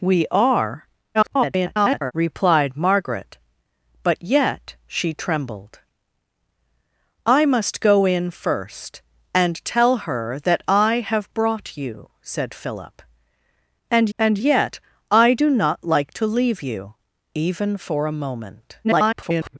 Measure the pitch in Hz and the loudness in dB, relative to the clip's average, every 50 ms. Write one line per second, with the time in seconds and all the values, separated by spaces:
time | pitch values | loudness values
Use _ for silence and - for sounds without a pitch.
0 | 180 185 190 175 160 - - 196 226 269 254 160 113 107 117 151 - _ _ _ | 2 2 2 2 2 2 2 2 2 2 2 0 0 -2 -6 -12 -18 _ _ _
1 | _ _ _ 214 214 - - 277 240 - - 185 185 - - 214 208 226 277 - | _ _ _ 0 0 2 2 0 0 0 0 -2 -2 -2 0 0 0 0 0 -2
2 | 151 127 - 160 165 160 _ - 202 180 165 151 143 139 123 139 170 185 196 202 | -4 -6 -2 -2 -4 -4 _ 0 2 4 4 4 2 0 -4 -2 0 0 0 0
3 | 180 - 117 95 - _ - _ _ _ _ _ _ _ _ _ _ _ _ _ | 0 -4 -6 -6 -8 _ -20 _ _ _ _ _ _ _ _ _ _ _ _ _
4 | _ 175 165 _ - 175 254 294 254 151 123 - _ - - _ _ _ - - | _ -2 -2 _ -2 0 2 2 2 2 -2 -6 _ -20 -20 _ _ _ -8 -4
5 | - 170 156 - - - 165 151 139 120 110 98 98 107 - - _ _ _ _ | -4 -4 -6 -6 -4 -4 -4 -4 -4 -6 -10 -12 -14 -20 -20 -20 _ _ _ _
6 | _ _ _ _ _ _ _ _ _ _ _ _ _ _ _ _ _ _ _ _ | _ _ _ _ _ _ _ _ _ _ _ _ _ _ _ _ _ _ _ _
7 | _ _ _ _ _ 226 254 294 311 285 262 233 208 - - - - 214 202 202 | _ _ _ _ _ 2 4 4 4 4 2 0 0 -4 -6 0 2 4 4 4
8 | 196 185 180 175 180 175 - - - 175 147 104 95 107 - - - - - - | 4 2 0 0 -2 -6 -8 -6 -4 -2 -2 -2 -4 -10 -14 -18 -18 -18 -18 -20
9 | _ _ _ _ _ _ - 185 180 175 165 - _ - - 233 240 247 262 214 | _ _ _ _ _ _ 0 0 0 0 -2 -6 _ -4 0 2 4 4 2 0
10 | - 170 139 120 113 113 127 147 _ 180 175 - - - 196 202 214 220 226 240 | -2 -6 -4 -4 -4 -4 -6 -4 _ 0 0 0 2 2 2 2 2 2 0 -2
11 | 214 - 226 214 202 _ _ 226 220 226 226 214 - - - 151 139 123 110 - | -2 -2 -4 -4 -4 _ _ -2 0 0 -2 -4 -8 -14 -10 -8 -8 -8 -8 -10
12 | - _ _ _ _ - - 160 135 117 - - - 139 113 98 82 - _ - | -16 _ _ _ _ -10 -6 -6 -6 -6 -8 -10 -8 -8 -8 -8 -10 -14 _ -20
13 | - _ _ _ _ _ _ _ _ _ _ _ _ _ _ _ _ _ 233 233 | -20 _ _ _ _ _ _ _ _ _ _ _ _ _ _ _ _ _ 2 2
14 | 226 208 214 - 220 220 214 196 226 285 285 214 131 107 - - _ _ _ _ | 2 2 0 0 0 0 2 2 2 2 2 2 2 0 -4 -16 _ _ _ _
15 | _ _ 202 220 233 240 254 226 294 302 277 233 170 151 160 - - 170 160 147 | _ _ 4 6 6 6 4 4 2 2 2 2 2 0 0 -2 -2 0 0 0
16 | 147 _ _ - 226 214 220 240 254 247 220 - 147 131 117 98 95 104 - _ | 0 _ _ -4 -4 -2 0 0 0 0 -2 -4 -6 -6 -6 -6 -8 -12 -18 _
17 | _ _ _ _ _ _ _ 151 156 175 175 - 208 202 208 190 - - 160 147 | _ _ _ _ _ _ _ -4 -2 -2 -2 -2 -4 -4 -4 -6 -4 -4 -4 -2
18 | 151 156 156 151 143 139 127 117 113 98 - 110 _ _ - _ _ 220 214 - | -2 -2 -4 -4 -6 -6 -6 -8 -10 -12 -14 -18 _ _ -20 _ _ 2 2 4
19 | 214 220 226 - - - 170 165 160 - - | 2 2 0 -4 -4 -2 -2 -2 -2 -6 -12